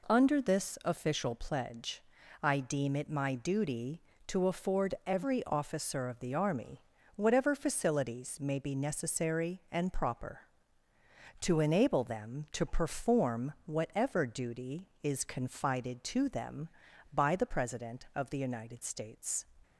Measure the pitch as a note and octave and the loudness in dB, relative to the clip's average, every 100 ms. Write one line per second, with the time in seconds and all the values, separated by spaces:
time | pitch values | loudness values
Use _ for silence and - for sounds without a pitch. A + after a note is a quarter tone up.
0 | - A3+ C4+ D4 B3 F#3+ - - - - | 4 6 6 6 4 2 0 -4 -2 0
1 | D#3 D3+ B2+ A#2 - D3 A#2+ A#2 - - | 0 0 -2 -4 -4 -4 -4 -8 -10 -10
2 | - - - - D3+ C#3 C3 C#3+ C#3 C#3 | -16 -20 -20 -2 2 2 0 0 2 0
3 | D3 D3+ C#3 B2+ E3 G#3 F3+ A#2 B2 E3 | -2 -2 0 -2 0 0 0 -2 -4 -8
4 | _ _ - G3 F#3 F3+ - F#3+ G3 - | _ _ -4 2 2 0 0 0 0 -2
5 | - F#3+ C#4 B3+ - D3+ - D#3 - C#3 | -2 0 2 0 0 -2 -2 -6 -4 -4
6 | B2 A#2 B2 C#3+ G3+ C#3 B2+ C#3 _ _ | -4 -6 -4 0 0 -2 -6 -14 _ _
7 | - - G#3+ B3+ D4 C#4 D4 - F3 D3+ | -16 0 4 4 4 0 0 2 2 2
8 | C3 A#2+ B2 - C#3 C#3 C#3+ C3+ C#3+ - | 0 -4 -10 -4 -2 -2 -2 -2 -2 -2
9 | D#3+ - D#3+ D#3+ E3 F#3 _ E3+ F3+ - | -4 0 0 0 -2 -4 _ -2 0 2
10 | C3+ A#2 - - - _ _ _ _ _ | 0 -2 -10 -12 -20 _ _ _ _ _
11 | _ - - - - D#3 D3+ E3+ C#4 D3 | _ -20 -20 -4 2 4 6 6 6 4
12 | A#2+ A2 G#2+ C3+ D3+ - E3 - D#3+ - | 0 -6 -6 -10 -8 -2 2 2 2 0
13 | - A#3+ C#3 A2+ C3 - - D#3 E3 G3+ | 4 4 4 2 -4 -6 -4 -2 0 0
14 | C4+ F#3 B2+ A2 A#2+ A#2+ B2+ D#3 F#3+ _ | 2 2 0 -2 -4 -4 -8 -8 -10 _
15 | D3 C3+ - - B2+ - C#3+ B2+ A#2+ B2 | -2 -2 -4 -4 -4 0 0 0 -4 -8
16 | - B3 C#4 A#2+ A#2+ C3 D#3 - - - | -4 0 0 -2 -6 -8 -10 -12 -20 -20
17 | - C#3+ C#3+ F#3 B3 E3 B2 A#2+ A#2 B2 | -4 2 4 4 0 0 -2 -4 -8 -12
18 | - C#3 C3 C#3+ C3 A#2+ A2+ B2 - - | -8 -6 -4 -2 -2 -4 -8 -12 -10 -8
19 | A2 - - - - - - | -10 -10 -6 -6 -6 -20 -20